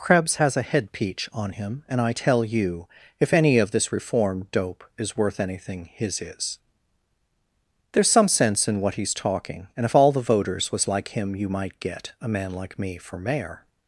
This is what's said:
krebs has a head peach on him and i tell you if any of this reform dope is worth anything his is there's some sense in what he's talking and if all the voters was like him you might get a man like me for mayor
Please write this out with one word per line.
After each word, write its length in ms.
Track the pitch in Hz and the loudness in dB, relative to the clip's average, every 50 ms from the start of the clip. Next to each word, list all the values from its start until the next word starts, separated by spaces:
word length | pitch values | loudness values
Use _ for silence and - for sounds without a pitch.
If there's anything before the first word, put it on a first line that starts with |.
krebs 360 | - - 180 175 160 160 - | 6 6 6 6 6 2 0
has 200 | - 156 139 - | 2 2 2 2
a 60 | 139 117 | 0 -2
head 300 | - - 147 107 - - | 0 0 0 0 -2 -6
peach 360 | - 113 95 90 - - - | -4 -4 -4 -4 -8 -10 -8
on 200 | - 117 104 98 | -6 -6 -6 -6
him 340 | - 107 101 101 117 143 - | -6 -6 -6 -6 -8 -10 -8
and 140 | - 135 123 | -4 -2 0
i 140 | 117 117 | 0 0
tell 320 | 117 - - 147 131 120 113 | -2 0 2 2 2 2 2
you 420 | 107 113 113 101 90 87 85 87 _ - - - - _ _ | 0 0 0 0 0 -2 -6 -10 _ -20 -20 -20 -20 _ _
if 140 | 151 - | 2 4
any 260 | - 170 156 151 131 117 | 4 4 6 6 6 6
of 140 | 104 - | 4 4
this 180 | - 110 - - | 0 -2 -2 0
reform 560 | - 101 - - - 120 107 95 95 92 95 _ | -4 -6 -4 -2 0 2 2 2 0 -4 -8 _
dope 320 | - 107 92 92 87 _ - _ _ | -2 -2 -2 -2 -8 _ -20 _ _
is 200 | - 110 101 - | -8 -8 -6 -2
worth 240 | - 107 101 - - | 0 0 0 0 -2
anything 460 | 101 92 95 90 - - 95 90 85 | -4 -4 -4 -10 -10 -10 -10 -10 -12
his 340 | - _ - 113 101 - - | -14 _ -6 -4 -4 -4 -6
is 400 | 85 - - _ - - - _ _ _ _ _ _ _ _ _ _ _ _ _ _ _ _ _ _ _ _ _ _ _ _ _ _ _ | -8 -10 -10 _ -8 -8 -8 _ _ _ _ _ _ _ _ _ _ _ _ _ _ _ _ _ _ _ _ _ _ _ _ _ _ _
there's 180 | - 214 202 - | 2 2 4 6
some 200 | - 233 208 185 | 6 6 6 6
sense 400 | - - 135 110 101 - - - | 4 4 4 2 2 0 0 0
in 120 | 107 101 | 0 0
what 140 | 98 98 - | 0 0 -2
he's 180 | - 101 - | -2 -4 -4
talking 540 | - - - 107 95 90 - - 87 87 90 - _ | -4 -2 -2 -2 -2 -2 -4 -8 -12 -12 -14 -14 _
and 80 | - 117 | -2 -2
if 120 | 117 - | 4 6
all 160 | 143 139 147 | 6 6 6
the 80 | 135 135 | 4 2
voters 500 | 117 - 113 104 95 95 92 98 - - | 2 2 2 2 2 0 -4 -4 -4 -6
was 160 | - 101 - | -2 -2 -2
like 220 | - 98 101 - - | 0 0 -2 -2 -4
him 260 | - 120 104 98 98 | -6 -6 -4 -4 -4
you 140 | 98 104 95 | -4 -4 -4
might 320 | 95 98 98 92 - _ | -2 -4 -4 -8 -10 _
get 320 | - 92 87 - - - - _ | -8 -8 -8 -8 -14 -16 -16 _
a 80 | - 117 | -6 -4
man 240 | 107 98 95 92 | -4 -2 -4 -4
like 260 | 90 92 95 92 - - | -6 -8 -8 -10 -8 -8
me 180 | 101 95 90 | -8 -8 -8
for 220 | 85 - - - 90 | -10 -12 -14 -12 -8
mayor 480 | 90 117 147 143 98 80 82 - _ _ _ _ _ | -4 -4 -4 -4 -6 -8 -12 -16 _ _ _ _ _